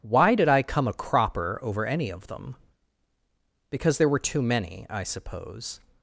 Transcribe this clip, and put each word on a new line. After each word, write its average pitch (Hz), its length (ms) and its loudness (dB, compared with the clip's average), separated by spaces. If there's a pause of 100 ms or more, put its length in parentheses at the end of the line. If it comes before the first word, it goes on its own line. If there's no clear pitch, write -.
Why 143 340 4
did 180 140 4
I 135 140 6
come 139 240 0
a 104 60 -2
cropper 101 680 0
over 107 240 -4
any 131 240 -4
of 90 180 -12
them? - 280 -12 (1120)
Because 143 300 0
there 156 120 4
were 143 100 2
too - 220 -4
many, 104 480 -2
I 101 140 -6
suppose. - 800 -12 (220)